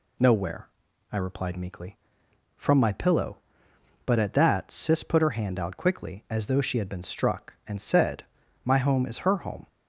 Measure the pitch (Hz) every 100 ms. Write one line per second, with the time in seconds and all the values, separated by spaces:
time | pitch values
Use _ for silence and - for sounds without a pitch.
0 | _ _ 127 110 92 - - _ _ _
1 | _ 104 92 - 90 87 90 - 92 -
2 | _ _ _ _ _ _ - 143 113 101
3 | 180 147 76 - _ _ _ _ _ _
4 | - 113 101 135 156 98 - - - 160
5 | - 160 156 110 101 90 87 - 180 185
6 | 90 95 _ 110 107 135 139 123 95 92
7 | 90 - 120 - - _ - 101 - 180
8 | 92 71 - _ _ _ 127 131 135 135
9 | 127 - 185 190 - - - _